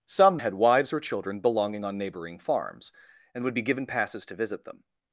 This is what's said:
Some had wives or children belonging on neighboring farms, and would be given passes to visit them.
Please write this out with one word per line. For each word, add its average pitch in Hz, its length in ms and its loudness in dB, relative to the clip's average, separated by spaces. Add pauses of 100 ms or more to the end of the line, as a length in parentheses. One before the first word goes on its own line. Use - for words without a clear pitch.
Some 190 340 6
had 117 180 -2
wives 120 380 4
or 156 80 -2
children 101 400 -6
belonging 104 440 0
on 101 140 -6
neighboring 87 400 -8
farms, 71 540 -4 (420)
and 123 100 -6
would 123 120 -2
be 117 80 -2
given 127 240 -2
passes 110 400 -4
to 92 100 -12
visit 104 280 -4
them. - 200 -18 (300)